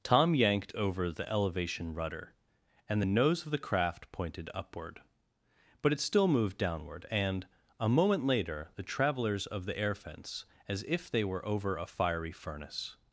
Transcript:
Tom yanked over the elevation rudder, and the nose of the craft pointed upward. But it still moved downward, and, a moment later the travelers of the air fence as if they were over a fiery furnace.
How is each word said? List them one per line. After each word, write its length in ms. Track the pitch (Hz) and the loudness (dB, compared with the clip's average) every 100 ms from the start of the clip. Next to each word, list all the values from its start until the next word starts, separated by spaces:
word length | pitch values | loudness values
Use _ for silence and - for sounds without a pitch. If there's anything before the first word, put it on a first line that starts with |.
Tom 320 | - 127 170 | 6 4 6
yanked 380 | 151 107 101 - | 6 4 4 -2
over 360 | - 101 92 87 | -2 -2 0 -2
the 180 | 80 - | -2 -2
elevation 640 | 107 98 87 87 - 85 | 0 0 0 -4 -4 -6
rudder, 400 | 80 80 80 - _ _ _ _ _ - | -4 -6 -6 -12 _ _ _ _ _ -2
and 120 | 107 | 0
the 60 | |
nose 400 | 95 104 143 170 | 4 4 4 2
of 60 | 151 | -2
the 80 | 147 | -6
craft 520 | - 95 87 - - | 0 2 2 -2 -12
pointed 380 | - 85 - 82 | -6 -6 -6 -8
upward. 460 | 85 - - 82 82 _ _ _ _ _ _ _ _ | -8 -10 -12 -12 -16 _ _ _ _ _ _ _ _
But 120 | 147 | 0
it 80 | 143 | 2
still 260 | - 208 196 | 2 4 6
moved 300 | 135 104 - | 4 2 0
downward, 480 | 92 82 76 78 - | -2 -2 -8 -12 -2
and, 360 | 107 98 95 - _ _ _ | 0 2 0 -6 _ _ _
a 100 | 110 | 2
moment 360 | 131 196 196 | 4 4 2
later 440 | 135 123 85 76 80 | 2 2 0 -6 -8
the 80 | - | -10
travelers 640 | 92 - 139 131 113 101 - | -8 0 0 2 0 -2 -4
of 180 | 104 | -6
the 120 | 90 92 | -4 -2
air 180 | 104 | -2
fence 500 | 101 - - - - - _ - | -2 -10 -14 -12 -12 -14 _ -6
as 160 | 98 - | -6 -2
if 220 | 165 - | -6 0
they 160 | 117 | 0
were 200 | 101 92 | 0 -2
over 320 | 104 104 98 80 | -2 -2 -2 -4
a 100 | 87 | -6
fiery 460 | - 90 85 82 | 0 0 0 -4
furnace. 640 | - - 76 73 - - - _ | -8 -10 -10 -10 -12 -12 -16 _